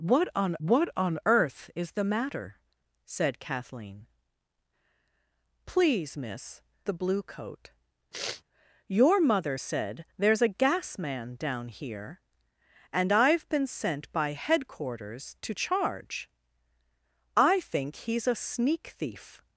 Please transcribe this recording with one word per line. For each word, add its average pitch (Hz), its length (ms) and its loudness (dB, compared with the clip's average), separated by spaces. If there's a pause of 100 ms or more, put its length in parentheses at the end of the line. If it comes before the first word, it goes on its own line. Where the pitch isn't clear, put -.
"What 247 340 4
on 185 260 0
what 240 360 4
on 180 280 0
earth 208 500 2
is 175 160 -4
the 202 140 -2
matter?" 196 560 -4 (440)
said - 360 -2
Kathleen. 113 680 -8 (1600)
"Please, 269 500 2
Miss," 117 460 -8 (220)
the 180 160 -4
blue 190 220 0
coat, - 500 -12 (1160)
"your 277 320 6
mother 180 400 2
said 127 480 -4 (120)
there's 214 240 4
a 240 60 6
gas 277 500 0
man 127 380 -6
down 123 320 -4
here 117 540 -10 (720)
and 185 180 2
I've 269 380 4
been 277 180 2
sent 151 460 -4
by 151 180 0
headquarters 135 1080 -4
to 214 140 -6
charge. - 760 -4 (1080)
I 330 240 6
think 143 360 -4
he's 226 300 -4
a 247 80 2
sneak - 600 -2
thief." - 460 -8 (140)